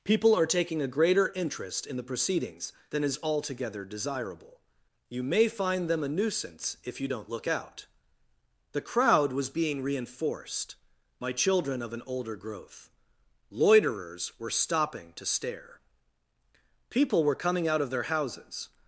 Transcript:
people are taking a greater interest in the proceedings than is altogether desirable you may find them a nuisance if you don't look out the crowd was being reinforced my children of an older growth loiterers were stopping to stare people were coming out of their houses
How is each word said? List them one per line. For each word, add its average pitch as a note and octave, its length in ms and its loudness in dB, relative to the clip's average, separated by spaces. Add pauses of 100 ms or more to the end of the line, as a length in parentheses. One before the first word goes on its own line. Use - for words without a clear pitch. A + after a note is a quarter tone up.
people A3 320 6
are E3+ 120 4
taking E3+ 340 2
a C#3 60 0
greater F3+ 480 4
interest C3 500 -4
in C#3 100 -8
the B2 80 -4
proceedings A#2+ 720 -2 (160)
than D3+ 140 -2
is C#3 180 -2
altogether B2 640 -2
desirable G#2 720 -6 (500)
you B2 120 -4
may F3+ 260 4
find F#3 420 -2
them D#3+ 140 2
a C#3 60 -2
nuisance E3 760 -4
if - 160 -8
you C3+ 80 -4
don't A2+ 240 -4
look A2+ 180 -6
out - 400 -4 (880)
the C#3+ 80 -2
crowd F3 520 4
was C3 160 -2
being D3+ 340 -2
reinforced C3 920 -4 (460)
my B2+ 120 -4
children C#3 480 0
of A2+ 120 -6
an A#2 140 -8
older B2 300 -4
growth G2+ 540 -12 (600)
loiterers A2+ 880 2
were A2+ 120 -6
stopping D3 680 -2
to G2+ 80 -14
stare - 560 -6 (1080)
people A3 360 4
were C#3+ 100 4
coming F3 320 0
out D#3 140 2
of C3 100 -2
their B2 120 -2
houses - 680 -4 (200)